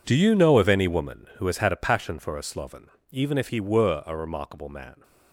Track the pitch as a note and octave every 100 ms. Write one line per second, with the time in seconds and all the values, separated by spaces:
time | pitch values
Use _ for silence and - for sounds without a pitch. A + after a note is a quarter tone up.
0 | - B2+ G#3 G#3+ E3 C3 F#2+ G2 F#2 E2+
1 | C#2+ A#1+ - - F#2 - G#2 F2 - A#2
2 | - D#2+ - D2 - - C#2+ - - _
3 | _ C3 C#3+ C#3+ A#2+ A#2 G2 A2 G#2 D2+
4 | D#2+ D#2+ E2 D#2 C#2+ D#2 D2 C#2+ B1+ C#2
5 | _ _ _